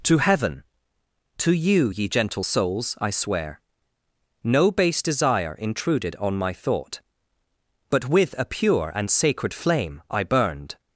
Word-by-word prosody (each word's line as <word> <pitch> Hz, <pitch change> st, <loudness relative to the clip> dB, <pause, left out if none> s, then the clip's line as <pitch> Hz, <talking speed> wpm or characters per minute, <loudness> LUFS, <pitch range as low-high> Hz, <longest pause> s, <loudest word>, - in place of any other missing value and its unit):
To 165 Hz, -, +6 dB
heaven, 155 Hz, -, +2 dB, 0.7 s
to 170 Hz, -, +3 dB
you, 175 Hz, -, +3 dB
ye 105 Hz, 0 st, -3 dB
gentle 105 Hz, -4 st, -1 dB
souls, 95 Hz, +4 st, -1 dB
I 105 Hz, 0 st, -1 dB
swear, 90 Hz, -7 st, -3 dB, 0.8 s
No 140 Hz, -, +4 dB
base 180 Hz, -5 st, +2 dB
desire 120 Hz, -, +1 dB
intruded 110 Hz, -, -3 dB
on 100 Hz, -1 st, -3 dB
my 95 Hz, -1 st, -2 dB
thought; -, -, -4 dB, 0.9 s
But 125 Hz, -, +1 dB
with 185 Hz, +3 st, +3 dB
a -, -, 0 dB
pure 215 Hz, -2 st, 0 dB
and 100 Hz, -1 st, -2 dB
sacred 150 Hz, +2 st, +2 dB
flame 100 Hz, -, -2 dB
I 105 Hz, -2 st, -1 dB
burned. 95 Hz, -, -1 dB
110 Hz, 135 wpm, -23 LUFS, -, 0.9 s, To